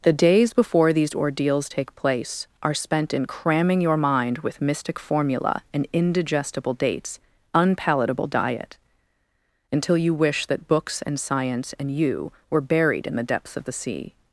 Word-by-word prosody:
The 165 - +6
days 190 +9 +6
before 165 -9 +5
these 155 -2 +1
ordeals 145 -1 0
take 135 -1 -5
place 130 -4 -2 0.2
are 155 - +1
spent 155 +1 -1
in 135 - 0
cramming 170 +5 +1
your 160 -2 +3
mind 130 -5 +1
with - - -6
mystic 150 +4 -2
formula 150 -6 -1
and 145 -1 -2
indigestible 160 -6 0
dates 125 - -3 0.3
unpalatable 160 -8 +2
diet, - - -3 1.0
until 150 +4 +2
you 165 0 +2
wish 155 -2 +2
that 170 - -4
books 155 -1 0
and 145 -1 -4
science 130 -2 -2
and 140 0 -4
you 145 -1 -1 0.2
were 155 -2 +2
buried 160 +2 +2
in - - -5
the 115 - -1
depths 120 - -4
of - - -8
the - - -6
sea. - - -7
150 Hz, 160 wpm, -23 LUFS, 140-165 Hz, 1.0 s, The